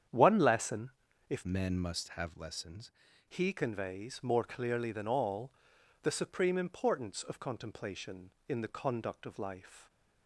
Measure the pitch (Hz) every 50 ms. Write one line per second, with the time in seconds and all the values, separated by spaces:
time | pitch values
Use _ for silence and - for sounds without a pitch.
0 | _ _ - 117 135 180 220 214 151 127 113 110 - - 123 104 117 127 _ _
1 | _ _ _ _ _ _ 143 - - 92 92 95 95 92 92 90 90 87 82 -
2 | - - - - 85 82 - 80 82 78 - - - 85 82 104 117 - _ _
3 | - - - - _ _ - - 180 190 190 - 151 120 104 95 98 92 92 98
4 | 104 127 - - - 123 120 120 107 - - - 123 120 120 120 120 117 101 107
5 | 101 107 123 143 123 101 98 104 123 139 _ _ _ _ - _ - _ _ _
6 | - 151 - - 175 - - - 185 180 180 185 180 180 - - - 247 196 139
7 | 123 98 - - - - 131 - - 139 117 - - 110 - - - 104 92 -
8 | - - 95 92 92 90 _ _ _ - 139 117 110 107 - - - 139 123 113
9 | 107 104 95 _ - 120 98 - 104 98 95 92 - - - - - _ _ _
10 | _ _ _ _ _